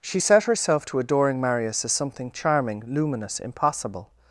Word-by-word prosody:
She 190 - -3
set 210 +3 +6
herself 170 -10 +1
to 135 - -4
adoring 135 +1 +1
Marius 115 -3 -1
as 115 - -3
something 130 -1 -2
charming, 125 -9 -1
luminous, 135 -6 -3
impossible. 125 - -4
135 Hz, 155 wpm, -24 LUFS, 120-150 Hz, -, set